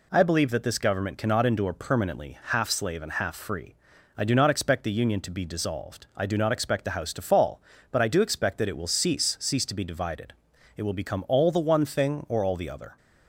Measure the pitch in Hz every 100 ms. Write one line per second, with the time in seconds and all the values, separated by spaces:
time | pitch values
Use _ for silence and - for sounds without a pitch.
0 | _ 175 175 156 143 117 120 - 110 95
1 | 98 73 110 107 120 107 98 85 - 131
2 | 95 65 71 - - 117 107 - 98 82
3 | 78 113 92 - - 95 52 _ _ -
4 | _ - 107 123 147 143 - 131 113 104
5 | 120 101 - 90 85 82 98 76 - -
6 | - - 98 107 107 123 - 101 - 90
7 | 80 - - 196 104 - _ - _ 127
8 | 117 165 220 - 107 - 104 71 85 -
9 | 180 - - - - 135 - 98 87 85
10 | 87 78 - - _ _ _ - 104 95
11 | 95 98 - 131 170 175 156 156 147 -
12 | 139 147 - 117 95 90 78 69 - -
13 | _ _